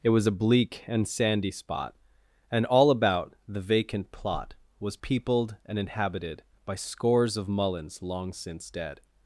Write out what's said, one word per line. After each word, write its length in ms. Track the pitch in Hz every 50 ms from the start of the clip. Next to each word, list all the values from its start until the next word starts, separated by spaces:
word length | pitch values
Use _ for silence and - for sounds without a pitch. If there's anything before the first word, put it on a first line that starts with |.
| -
It 60 | 117
was 160 | 113 113 104
a 60 | 107
bleak 520 | 101 92 107 110 123 123 117 - - - -
and 200 | - 117 113 107
sandy 440 | - - - 120 107 107 104 98 95
spot, 440 | - - - - 80 69 69 - _ _ _ _ _ _ _ _ _ _ _ _
And, 140 | 120 117 117
all 240 | - 127 127 143 147
about, 460 | 135 113 110 101 92 90 80 - - _ _
the 140 | - 101 101
vacant 500 | 92 95 110 110 107 - - 101 95 _
plot 440 | - - - 104 87 - - - - - _ _ _ _
Was 180 | 107 101 -
peopled 640 | _ - - 135 120 - - 123 120 117 107 107 _ _
and 120 | - 107
inhabited 680 | 104 98 92 - 107 104 98 90 95 80 82 78 - _ _ _ _ _
By 120 | - 95
scores 600 | - - - - - - 117 120 120 120 117 104
of 120 | 107 98 98
mulleins 520 | 101 101 98 98 92 85 78 78 - -
long 320 | 92 90 90 92 92 92
since 380 | 90 - - 90 82 82 - -
dead. 320 | - 87 82 76 71 - _ _ _ _ _